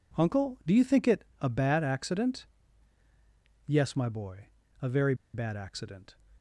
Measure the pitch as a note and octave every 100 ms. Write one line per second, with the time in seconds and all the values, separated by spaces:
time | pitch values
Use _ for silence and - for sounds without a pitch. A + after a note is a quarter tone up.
0 | _ - E3+ C4+ C#4 B3+ - G#3+ B3+ C4+
1 | B3+ G3+ - _ C#3 A#2 C3+ D#3 D3 C3+
2 | - F#3 B3+ B3+ - _ _ _ _ _
3 | _ _ _ _ _ _ - D3 C3+ C#3+
4 | A#2+ A2 G2 F#2+ G2+ _ _ _ C3+ C3+
5 | C#3 C3 _ A2 A2+ G#2 F#2+ - A2 F#2+
6 | F#2 _ _ -